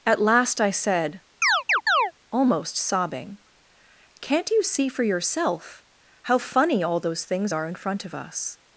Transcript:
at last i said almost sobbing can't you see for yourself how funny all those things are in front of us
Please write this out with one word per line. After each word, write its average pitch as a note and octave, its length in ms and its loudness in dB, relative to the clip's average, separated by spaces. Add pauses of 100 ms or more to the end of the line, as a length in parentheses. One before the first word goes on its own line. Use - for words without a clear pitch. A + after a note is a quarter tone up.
at A3 160 4
last A#3 380 2
i G#3 120 2
said F3+ 500 -2 (1080)
almost G#3+ 460 2
sobbing F3+ 640 -4 (800)
can't D#4 300 -2
you A4 100 4
see C#4 260 2
for B3+ 160 -2
yourself F#3 800 -2 (420)
how B3+ 120 2
funny B3+ 460 2
all E3+ 160 0
those E3 260 -2
things F#3+ 300 -2
are D#3 140 -2
in E3+ 80 -6
front G3 280 -6
of F3+ 100 -12
us D3+ 440 -8 (200)